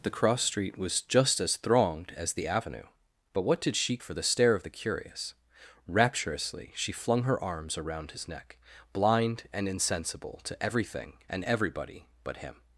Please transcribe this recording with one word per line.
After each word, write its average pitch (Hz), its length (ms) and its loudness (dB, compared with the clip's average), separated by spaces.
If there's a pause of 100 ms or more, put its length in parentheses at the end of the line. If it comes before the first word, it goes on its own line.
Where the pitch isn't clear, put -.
The 107 60 0
cross 117 320 4
street - 380 -2
was 92 220 -2
just - 380 4
as 90 180 0
thronged 92 600 2
as 82 160 -4
the 82 140 -2
avenue. 82 360 -2 (500)
But 95 80 2
what 135 200 2
did 143 140 0
she - 240 0
for - 160 -12
the 120 80 -4
stare 120 340 4
of - 80 -6
the - 120 -12
curious! - 580 -6 (520)
Rapturously - 880 0
she - 180 -4
flung 120 300 2
her 127 180 0
arms 85 380 -4
around 156 320 -6
his - 160 -10
neck, - 320 -12 (340)
blind 113 600 4
and 98 160 -2
insensible - 760 -4
to - 180 -10
everything 107 540 -2 (140)
and 92 160 -4
everybody 104 640 -2 (160)
but 67 140 -6
him. - 240 -12 (160)